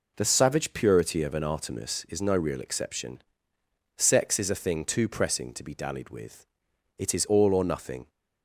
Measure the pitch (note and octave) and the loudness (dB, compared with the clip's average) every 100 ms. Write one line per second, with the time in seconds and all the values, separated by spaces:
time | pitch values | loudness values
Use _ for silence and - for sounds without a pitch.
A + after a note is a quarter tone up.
0 | _ - G#2+ - C3 D#3 - - G#2+ F#2 | _ -4 0 4 4 4 -2 2 6 6
1 | D#2+ E2+ D2 D#2 D2+ D#2 - A#1+ A1+ - | 4 -2 -2 -2 -2 -4 -6 -10 -8 -8
2 | - E2 G2+ F#2+ D#2 C2 - - - - | -8 -4 0 0 0 -4 -6 -6 -6 -8
3 | A#1+ B1 _ _ _ _ _ _ _ - | -10 -14 _ _ _ _ _ _ _ -2
4 | - B2+ - - F#2+ F#2+ F#2+ D#2+ D2+ - | 2 2 2 -2 -2 -2 -2 -2 -2 0
5 | A2 - F2 - B1 - - - C#2 C2+ | -2 0 -2 -2 -6 -12 -14 -8 -8 -8
6 | B1 A#1+ A1 - _ _ _ _ _ - | -10 -14 -14 -18 _ _ _ _ _ -8
7 | F#2+ F2+ - G#2 G#2 F#2+ F2+ D2+ - B1+ | -4 -2 4 6 6 4 2 -2 -6 -12
8 | C2 _ _ _ | -12 _ _ _